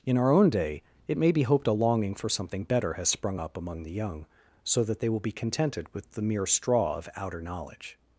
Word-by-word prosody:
In 125 -1 +2
our 125 +2 +4
own 195 +5 +8
day 75 - -2 0.3
it - - -1
may 165 - +5
be 155 -4 +2
hoped 140 +1 +2
a - - +5
longing 110 -2 +1
for 110 - -6
something 100 -2 -2
better 120 -8 0
has 90 0 -4
sprung 95 -4 +1
up 80 +1 -8
among 85 -2 -8
the 80 - -12
young, 95 -7 -6 0.4
so 120 - +3
that 110 -1 -4
they 115 - 0
will 110 -1 -1
be 110 +1 -4
contented 120 +5 -3
with 100 - -11
the 110 - -7
mere 105 -2 -1
straw 120 +5 +3
of - - -10
outer 95 -4 -7
knowledge. 85 -4 -11
105 Hz, 235 wpm, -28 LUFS, 90-120 Hz, 0.4 s, own